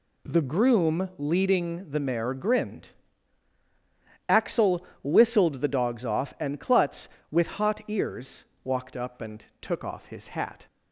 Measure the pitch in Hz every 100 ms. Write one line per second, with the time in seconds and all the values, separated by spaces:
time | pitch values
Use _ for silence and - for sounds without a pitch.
0 | _ _ - 156 135 160 262 226 165 160
1 | 185 - 143 180 190 185 170 170 185 143
2 | 139 120 113 131 180 247 110 98 - _
3 | _ _ _ _ _ _ _ _ _ _
4 | _ _ - 202 - - 208 175 - _
5 | 143 175 233 220 170 139 139 127 123 117
6 | 120 107 139 - 143 143 - 247 143 -
7 | - - _ 160 170 - 208 214 - 214
8 | 127 98 135 - - _ 131 131 - 123
9 | 123 - 110 107 - _ - 170 107 90
10 | - 104 - 160 131 - - _ _